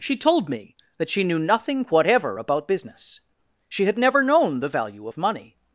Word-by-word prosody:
She 275 - -2
told 320 +6 +3
me - - -9 0.2
that 160 -2 -3
she 195 +3 +3
knew 170 -3 0
nothing 225 - 0
whatever 190 +9 +3
about 145 +2 -3
business. 195 - -4 0.5
She 195 - -1
had 210 +4 0
never 260 +3 +5
known 275 - +3
the 145 - -3
value 105 -4 -6
of 115 - -11
money. - - -4
200 Hz, 190 wpm, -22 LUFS, 160-265 Hz, 0.5 s, never